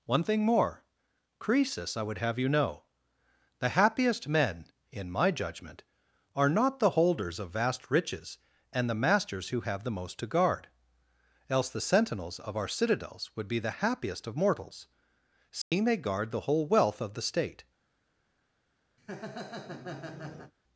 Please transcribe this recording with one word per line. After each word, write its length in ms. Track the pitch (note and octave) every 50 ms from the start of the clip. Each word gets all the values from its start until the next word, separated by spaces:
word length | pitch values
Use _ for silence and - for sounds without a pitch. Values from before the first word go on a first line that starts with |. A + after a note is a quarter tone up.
| _
One 180 | - A#2+ D3
thing 240 | E3+ - G#3+ G#3+ G#3+
more, 400 | A3 A#3+ G#3 B2 F2 D#2 - _ _ _ _ _ _ _ _ _ _ _ _
Croesus, 580 | - - A#3 C#4 C4+ - - - F2 - -
I 60 | A2+ G#2+
would 160 | G#2+ G#2+ F#2
have 200 | A#2+ A#2 A2+ B2
you 80 | B2+
know; 380 | C3 D3 D3+ C#3 F#2 D2+ - _ _ _ _ _ _ _ _ _ _ _ _ _ _ _ _
the 160 | B2+ B2 -
happiest 540 | F3+ G3+ A3+ A3 - B3+ B3 A3 - - D3
men, 380 | D3+ D#3+ C#3+ G#2 F2 E2+ - - _ _ _ _
in 200 | - A2 F#2 F2+
my 180 | F2+ G#2 D#3 G3
judgment, 540 | E3+ - G2 E2+ E2 - F#2 D#2 - - _ _ _ _ _ _ _ _ _ _ _
are 100 | C#3 C#3
not 320 | C#3 D#3 G3+ B3 C4+ C4+ -
the 120 | A#3 G3
holders 460 | - D#3+ E3 F3+ F3 C3+ G2 F2 E2
of 140 | G#2+ G2+ F2
vast 400 | F2 A2 A#2 B2+ B2 - - -
riches 460 | B2 E3 E3 - - D#2+ E2 - - _ _ _ _ _ _ _
and 180 | - C3 B2 A#2
the 60 | A2+
masters 540 | A2 B2 D3+ G3 G3+ - - - F#2+ F#2 -
who 120 | C3 A#2+
have 220 | - A#2 G2+ G2 G#2+
the 80 | B2
most 260 | G#2+ F#2 F#2 F2 - -
to 80 | -
guard; 420 | G#2+ - E3+ F#3 D#3+ G2+ - - - _ _ _ _ _ _ _ _ _ _ _ _ _ _ _ _
else 200 | C3 C3 B2 -
the 120 | - A2
sentinels 580 | - - - G#3 A3+ - A#2 G2+ E2+ F2 - -
of 160 | - A2 G2+
our 140 | A2 G2 -
citadels 680 | - - A3+ A#3 G#3 - E2+ - - - - - _
would 140 | - G#2+ G2
be 100 | A#2 A#2
the 240 | G#2 A2+ G2+ - G3
happiest 420 | A3+ B3+ - - G2+ E2+ - -
of 120 | A#2 G#2+
mortals, 500 | C#3+ F#3 G3+ E3+ - F2 - - - - _ _ _ _ _ _ _ _ _ _ _ _ _
seeing 320 | - - - _ E3 F#3 A3
they 140 | A#3+ A#3
guard 340 | F#3 B2 G#2 F#2+ G2 A2 A2+
the 160 | A#2 G#2+ -
whole 180 | - D3 D#3+ D#3
wealth 360 | D3+ G#3 A3 C#3+ G#2 - -
of 140 | A#2 G#2 G#2
the 60 | A#2+
state. 440 | - - - F3 C#3+ F2 D2+ - - _ _ _ _ _ _ _ _ _ _ _ _ _ _ _ _ _ _ _ _ _ _ _ _ _ _ _ _ - F#3+ - A3 E3 - A#3+ - - A#3 G#3 - - F3 - - F3+ D3+ C#3 D#3+ D#3+ - - D#3+ C#3+ - D#3 D3 - _ _ _ _ _